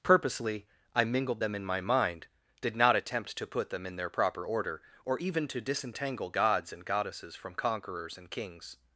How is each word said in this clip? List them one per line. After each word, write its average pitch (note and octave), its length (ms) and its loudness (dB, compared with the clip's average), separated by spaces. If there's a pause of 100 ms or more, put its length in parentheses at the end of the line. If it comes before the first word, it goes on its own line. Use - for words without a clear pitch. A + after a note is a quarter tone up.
Purposely A#2 600 4 (300)
I A#2+ 80 6
mingled A#2+ 380 0
them G#2+ 140 2
in G2+ 120 -4
my F#2+ 160 0
mind F#2+ 460 0 (340)
did A2+ 140 -2
not A#2 200 6
attempt A2 420 -4
to A2+ 80 -4
put - 260 -4
them F#2 160 -6
in F#2 100 -6
their F2+ 140 -4
proper F#2 340 0
order, F#2 380 -2 (240)
or C3 140 0
even E3 280 0
to B2 140 -4
disentangle B2 720 -4
gods G2 420 2
and F2 140 -12
goddesses G2 480 -2
from F#2 200 -12
conquerors F#2+ 640 -4
and F2+ 140 -16
kings. F2+ 460 -10 (180)